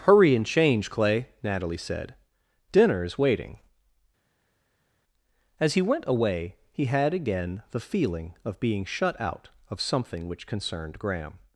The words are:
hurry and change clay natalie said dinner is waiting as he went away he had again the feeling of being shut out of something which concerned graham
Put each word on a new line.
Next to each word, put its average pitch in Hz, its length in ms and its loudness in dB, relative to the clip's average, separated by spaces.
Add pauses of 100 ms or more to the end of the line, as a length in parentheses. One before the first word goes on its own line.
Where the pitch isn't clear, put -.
hurry 190 300 8
and 113 80 2
change 131 460 2
clay 110 380 0 (160)
natalie 92 400 -4
said 80 320 -8 (560)
dinner 165 320 4
is 87 140 -6
waiting 117 420 0 (2000)
as 156 140 2
he 185 80 2
went 277 240 -2
away 98 500 -2 (160)
he 143 140 -2
had 139 260 2
again 98 500 -4 (100)
the 120 80 -4
feeling 87 600 -4
of 104 180 -8
being 104 260 -2
shut - 340 -4
out - 300 -6 (180)
of - 140 -10
something 90 480 -4
which - 180 -10
concerned 82 500 -8
graham 90 420 -6 (160)